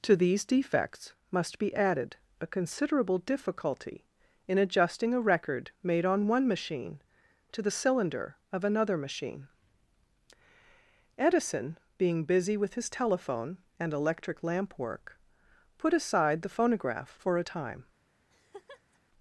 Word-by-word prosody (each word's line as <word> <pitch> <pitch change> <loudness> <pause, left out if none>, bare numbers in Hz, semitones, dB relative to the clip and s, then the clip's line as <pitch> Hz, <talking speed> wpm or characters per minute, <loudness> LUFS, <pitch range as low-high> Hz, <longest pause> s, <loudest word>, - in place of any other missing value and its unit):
To 205 - +8
these 185 +2 +3
defects 270 +1 0 0.2
must 180 -3 -2
be 205 -2 -1
added 195 -4 +1 0.2
a 160 - -6
considerable 195 - 0
difficulty 265 +10 -4 0.4
in 185 - +2
adjusting 195 +4 +3
a 250 - +2
record 180 -7 +1
made 170 -1 +2
on 195 +2 +3
one 250 +4 +4
machine 195 -7 -3 0.5
to 225 - -5
the 205 -1 0
cylinder 215 - 0
of 190 -1 -4
another 210 -1 +2
machine. 140 -1 -7 1.7
Edison, 300 - +2 0.2
being 170 -3 +2
busy 185 +5 +2
with 205 -1 -1
his 240 -1 -4
telephone 180 - -2 0.2
and 165 -2 -2
electric 160 +3 -2
lamp 180 +4 -3
work, - - -8 0.6
put 320 +1 +1
aside 155 - +3
the 200 - -6
phonograph 230 +1 0
for 180 -2 -1
a 175 - +1
time. 175 - -8
190 Hz, 125 wpm, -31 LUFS, 170-225 Hz, 1.7 s, To